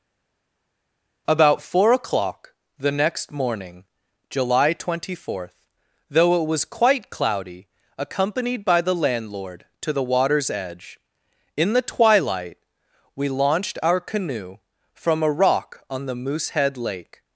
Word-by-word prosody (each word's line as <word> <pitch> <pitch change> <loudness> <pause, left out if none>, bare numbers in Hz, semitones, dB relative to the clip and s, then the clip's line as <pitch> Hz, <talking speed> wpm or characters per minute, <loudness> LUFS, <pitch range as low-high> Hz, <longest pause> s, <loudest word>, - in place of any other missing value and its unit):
About 155 -2 +6
four 185 +9 +4
o'clock 260 - -1 0.3
the 145 +1 0
next 150 +3 0
morning 105 -10 -5 0.5
(July 130 +3 +3
twenty 170 0 -5
fourth), 95 - -7 0.5
though 175 +3 +4
it 160 - -1
was 155 -1 +1
quite 245 +3 +2
cloudy, 95 -3 -3 0.3
accompanied 240 +3 -2
by 175 -3 +5
the 185 +2 0
landlord 105 - -3 0.2
to 155 - -2
the 140 -2 -1
water's 130 +3 +2
edge, 90 -4 -8 0.6
in 170 +7 +2
the 250 +1 +4
twilight, 195 - +3 0.6
we 140 +1 -1
launched 140 +7 0
our 170 +3 +3
canoe 135 - -6 0.4
from 160 -1 0
a 155 - +3
rock 185 +6 +1
on 135 +1 -6
the 130 - -4
Moosehead 140 +2 -1
Lake. 100 -8 -7
145 Hz, 125 wpm, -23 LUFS, 120-175 Hz, 0.6 s, About